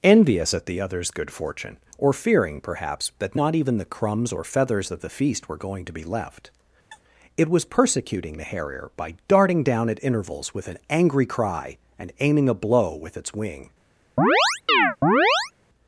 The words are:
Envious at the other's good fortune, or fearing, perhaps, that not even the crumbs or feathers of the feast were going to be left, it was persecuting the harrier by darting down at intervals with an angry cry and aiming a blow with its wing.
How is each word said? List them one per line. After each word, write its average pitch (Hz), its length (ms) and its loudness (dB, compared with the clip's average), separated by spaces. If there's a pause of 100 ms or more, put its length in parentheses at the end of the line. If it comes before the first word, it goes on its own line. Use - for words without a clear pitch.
Envious 170 480 6
at 87 140 -4
the 92 160 -6
other's 92 300 -6
good 78 180 -8
fortune, - 480 -10 (220)
or 139 120 4
fearing, 117 480 0
perhaps, 80 600 -8
that 101 160 -4
not 151 180 2
even 135 240 0
the 101 80 -4
crumbs 110 480 -4
or 82 100 -6
feathers 120 460 -2
of 87 120 -10
the - 100 -10
feast 135 360 -2
were 78 100 -10
going 95 280 -10
to - 80 -14
be 80 100 -12
left, 90 460 -8 (880)
it 165 100 4
was 165 160 2
persecuting 101 760 -2
the - 60 -10
harrier 73 540 -8
by 80 180 -8 (120)
darting 185 360 4
down 117 240 2
at 110 160 -2
intervals 101 520 -4
with 98 120 -8
an 87 120 -12 (100)
angry 143 380 4
cry 82 500 -4 (220)
and 92 120 -12 (100)
aiming 147 280 4
a 113 60 2
blow 104 400 2
with 78 220 -12
its - 180 -12
wing. 82 340 -8 (2250)